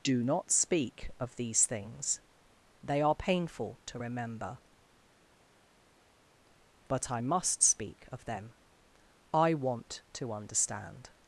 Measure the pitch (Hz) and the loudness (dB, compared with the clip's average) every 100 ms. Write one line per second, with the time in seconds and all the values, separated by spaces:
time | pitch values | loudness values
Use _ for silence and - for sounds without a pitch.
0 | - 127 120 170 - - - 175 117 - | 4 2 4 0 2 2 4 2 0 -4
1 | - - 120 - 120 110 - 110 101 131 | -10 -8 -8 -6 0 2 2 0 -8 -8
2 | 143 - _ _ _ _ _ _ - 143 | -4 -4 _ _ _ _ _ _ -2 2
3 | 151 151 - 180 170 - 104 117 - 123 | 4 2 2 2 0 -6 -8 -8 -12 -8
4 | 120 123 117 113 98 123 _ _ _ _ | -6 -6 -6 -6 -8 -10 _ _ _ _
5 | _ _ _ _ _ _ _ _ _ _ | _ _ _ _ _ _ _ _ _ _
6 | _ _ _ _ _ _ _ _ _ 131 | _ _ _ _ _ _ _ _ _ -2
7 | - 117 123 175 - - - - 104 - | 0 -2 0 0 0 4 4 4 -2 -10
8 | - 127 - 107 113 - _ _ _ _ | -14 -12 -6 -6 -8 -18 _ _ _ _
9 | _ _ _ 156 165 156 127 117 - - | _ _ _ 4 4 4 0 -2 -6 -16
10 | _ - 123 107 104 - - 104 101 123 | _ -8 -6 -6 -2 0 0 -2 -8 -14
11 | - - | -18 -20